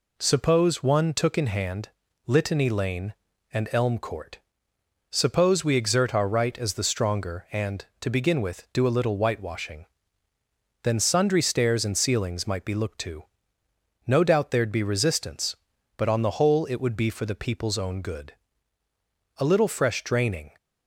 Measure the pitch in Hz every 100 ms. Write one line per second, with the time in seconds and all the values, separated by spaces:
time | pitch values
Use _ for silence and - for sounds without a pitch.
0 | _ _ - 139 - 165 175 151 127 147
1 | 160 143 160 - 135 98 92 95 107 _
2 | _ _ - 139 160 156 131 104 95 90
3 | 101 - _ _ _ 113 110 120 123 117
4 | - 78 - - _ _ _ _ _ _
5 | _ - 135 - 180 190 156 131 110 120
6 | 123 107 101 113 120 - 113 - 101 -
7 | 110 104 90 85 - 107 101 98 - _
8 | 131 127 139 160 95 87 - - 127 120
9 | 120 101 110 107 95 82 - 78 82 _
10 | _ _ _ _ _ _ _ _ 120 117
11 | - 175 202 185 - - 117 117 107 98
12 | - 120 92 87 107 95 - 104 107 -
13 | 92 78 - _ _ _ _ _ _ _
14 | - 139 175 156 147 123 113 113 104 101
15 | 151 - - 73 - - _ _ _ -
16 | 110 113 110 - 151 151 160 120 127 107
17 | 113 - 107 101 - 110 113 104 95 92
18 | 92 78 71 _ _ _ _ _ _ _
19 | _ _ _ - 139 202 214 - 131 -
20 | - 120 120 82 76 _ _ _